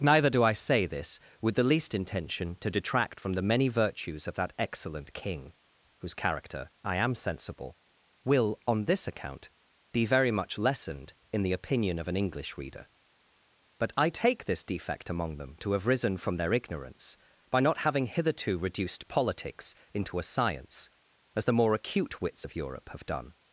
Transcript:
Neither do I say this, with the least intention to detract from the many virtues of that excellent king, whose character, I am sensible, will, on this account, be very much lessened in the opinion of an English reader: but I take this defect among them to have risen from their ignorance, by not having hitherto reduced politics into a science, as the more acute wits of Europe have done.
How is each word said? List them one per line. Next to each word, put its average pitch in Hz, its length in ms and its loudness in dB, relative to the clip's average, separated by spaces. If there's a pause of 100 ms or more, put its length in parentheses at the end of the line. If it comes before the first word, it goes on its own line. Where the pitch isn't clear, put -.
Neither 143 280 6
do 123 120 6
I 110 100 6
say 107 340 2
this, 73 320 -6 (220)
with 110 120 2
the 123 160 4
least 156 240 2
intention 90 640 -2
to 104 120 -2
detract 104 480 0
from 95 140 -2
the 92 100 0
many 120 240 4
virtues 107 600 0
of 85 60 -6
that 90 240 -2
excellent 78 560 -4
king, 76 400 -8 (460)
whose - 160 -6
character, 76 560 -4 (120)
I 95 120 -2
am 113 180 0
sensible, 78 640 -6 (480)
will, 120 400 4
on 110 200 2
this 185 220 0
account, - 440 -10 (400)
be 113 160 2
very 131 240 4
much 98 260 -2
lessened 104 560 -2 (180)
in 104 120 2
the 92 100 2
opinion 95 460 0
of 80 80 -4
an 90 100 0
English 80 400 -2
reader: 67 300 -10 (920)
but 113 180 -2
I 151 140 4
take 240 360 2
this 90 180 0
defect - 440 -4
among 82 300 -2
them 71 220 -10
to 101 140 0
have 98 120 0
risen 117 320 2
from 90 200 -2
their 85 140 0
ignorance, 76 640 -4 (360)
by 127 80 4
not 143 180 4
having 135 300 2
hitherto 151 500 0
reduced 90 500 -4
politics - 680 -2 (180)
into 101 240 -2
a 87 60 -2
science, - 680 -2 (460)
as 110 100 0
the 120 120 4
more 110 180 6
acute - 440 -2
wits - 240 -4
of - 140 -8
Europe 69 360 -6
have - 140 -12
done. 69 280 -6 (200)